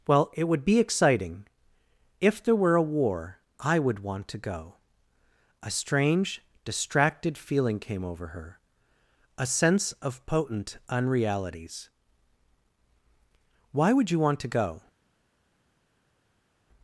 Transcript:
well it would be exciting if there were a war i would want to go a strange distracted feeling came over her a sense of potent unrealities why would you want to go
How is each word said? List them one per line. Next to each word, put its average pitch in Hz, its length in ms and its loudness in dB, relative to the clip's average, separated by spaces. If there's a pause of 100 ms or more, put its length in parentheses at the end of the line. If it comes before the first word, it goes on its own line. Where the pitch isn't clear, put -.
well 143 260 4
it 160 120 -4
would 160 200 -2
be 214 140 6
exciting 104 680 2 (720)
if 208 240 2
there 226 120 4
were 180 200 4
a 170 60 4
war 113 560 -2 (220)
i 160 200 2
would 123 200 0
want 98 300 -8
to 110 100 -12
go 87 380 -10 (840)
a - 80 -10
strange 147 720 0 (240)
distracted 151 720 -2
feeling 123 420 0
came 95 240 -8
over 87 240 -8
her 82 320 -14 (760)
a 135 80 -2
sense 170 480 2
of - 320 -10
potent 131 540 -4 (100)
unrealities 104 1000 -2 (1800)
why 156 200 4
would 254 180 4
you 170 100 2
want 147 200 2
to 131 80 -8
go 95 340 -2 (2000)